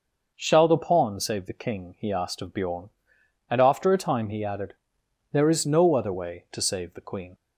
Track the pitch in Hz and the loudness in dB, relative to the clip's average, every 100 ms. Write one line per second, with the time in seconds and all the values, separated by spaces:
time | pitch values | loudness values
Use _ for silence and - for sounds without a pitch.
0 | _ _ _ _ - 160 165 165 - 175 | _ _ _ _ 4 6 6 4 4 2
1 | 120 98 - 107 90 - - 101 90 - | 2 -2 -4 -4 -6 -8 -6 -6 -8 -8
2 | 107 95 87 - 92 123 92 87 95 _ | -4 -2 -4 -8 -8 -4 -4 -6 -10 _
3 | _ _ _ _ _ 123 127 170 190 190 | _ _ _ _ _ 4 4 4 0 0
4 | 170 123 107 107 104 101 95 - _ _ | 0 -2 -2 -4 -6 -6 -10 -12 _ _
5 | _ _ _ 147 151 160 147 156 175 135 | _ _ _ 0 2 2 2 4 4 4
6 | 104 92 87 87 _ - - 95 85 - | -2 -6 -8 -12 _ -6 -4 -4 -8 -12
7 | - 101 90 90 _ | -12 -10 -10 -18 _